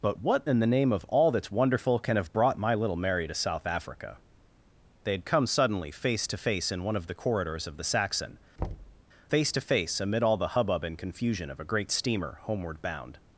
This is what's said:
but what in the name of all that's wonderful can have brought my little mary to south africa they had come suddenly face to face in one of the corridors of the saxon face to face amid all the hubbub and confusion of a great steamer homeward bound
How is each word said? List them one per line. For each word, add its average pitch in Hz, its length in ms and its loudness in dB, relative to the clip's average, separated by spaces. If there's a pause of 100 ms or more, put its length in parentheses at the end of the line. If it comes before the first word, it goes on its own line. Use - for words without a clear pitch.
but 104 180 0
what 131 300 0
in 127 120 4
the 113 80 4
name 127 260 4
of 98 160 -2
all 160 200 6
that's 117 220 0
wonderful 123 480 2
can 117 160 0
have 92 180 0
brought 117 240 4
my 110 160 0
little 104 220 0
mary 87 320 0
to 78 60 -8
south 85 340 -4
africa 82 520 -8 (840)
they 101 80 0
had 92 140 -2
come 147 200 4
suddenly 107 460 0
face 117 360 -2
to 104 100 -4
face 101 360 -2
in 90 120 -4
one 107 120 0
of 87 120 -4
the 110 80 -8
corridors 85 500 -2
of 76 120 -12
the 85 60 -10
saxon - 540 -2 (920)
face 151 240 2
to 131 80 0
face 101 400 0
amid 107 220 2
all 110 120 6
the 87 240 0
hubbub 95 260 2
and 82 140 -6
confusion 92 540 -2
of 67 80 -10
a 78 100 -10
great 104 220 -2
steamer 104 540 -2
homeward 87 360 -4
bound 73 380 -8 (180)